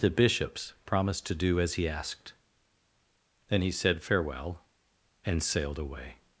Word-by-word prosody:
The - - +6
bishops 120 0 +3
promised 100 0 +1
to 95 - -2
do 90 +1 +2
as 85 0 +1
he 90 -2 +1
asked. 80 -1 -6 1.2
Then 100 -2 +3
he 95 - +1
said 90 -2 +2
farewell 85 +2 -1 0.6
and 80 -2 0
sailed 70 0 0
away. 70 -4 -9
90 Hz, 140 wpm, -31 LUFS, 80-95 Hz, 1.2 s, The